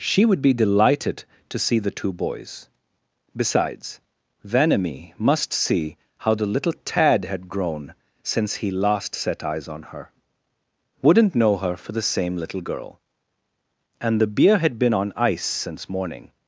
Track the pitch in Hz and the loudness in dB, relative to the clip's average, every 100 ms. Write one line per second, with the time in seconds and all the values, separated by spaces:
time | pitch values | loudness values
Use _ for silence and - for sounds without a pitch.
0 | - - 226 170 135 120 104 101 113 143 | 0 2 4 4 2 4 2 4 4 4
1 | 104 - - _ _ 113 - 117 101 - | -2 -6 -14 _ _ -6 0 0 0 -4
2 | 101 90 85 55 55 - - _ _ _ | -6 -2 -4 -4 -12 -18 -20 _ _ _
3 | _ _ _ 113 120 - 78 58 - - | _ _ _ -4 0 0 0 -6 -16 -18
4 | _ _ _ _ 98 120 160 120 90 69 | _ _ _ _ -2 2 4 2 0 -4
5 | 87 - 113 156 - - - 95 78 - | -14 -2 0 0 -2 -4 -2 -2 -2 -10
6 | _ _ 110 107 104 117 175 - - 180 | _ _ -2 0 0 -2 -4 -6 -4 0
7 | 156 113 90 95 90 95 87 78 71 - | 2 2 -2 -8 -6 -4 -2 -4 -10 -18
8 | _ _ - - 107 - 101 92 101 104 | _ _ -4 -2 -2 -2 -4 0 0 0
9 | - - - 85 78 78 73 78 78 76 | -4 -6 -6 -4 -4 -6 -8 -12 -12 -14
10 | 69 _ _ _ _ _ _ _ _ _ | -16 _ _ _ _ _ _ _ _ _
11 | 143 185 208 123 113 98 92 90 - 110 | 6 6 6 4 4 4 -2 -4 -6 -4
12 | - - 90 90 80 95 85 71 52 - | -2 -2 -2 -4 -4 -6 -6 -6 -8 -16
13 | _ _ _ _ _ _ _ _ _ _ | _ _ _ _ _ _ _ _ _ _
14 | 117 110 107 104 170 208 156 113 120 104 | 0 2 2 4 4 6 2 2 2 2
15 | 101 95 117 87 - - - 80 - 95 | 0 0 0 0 -4 -6 -8 -10 -6 -4
16 | 90 64 58 _ | -4 -8 -16 _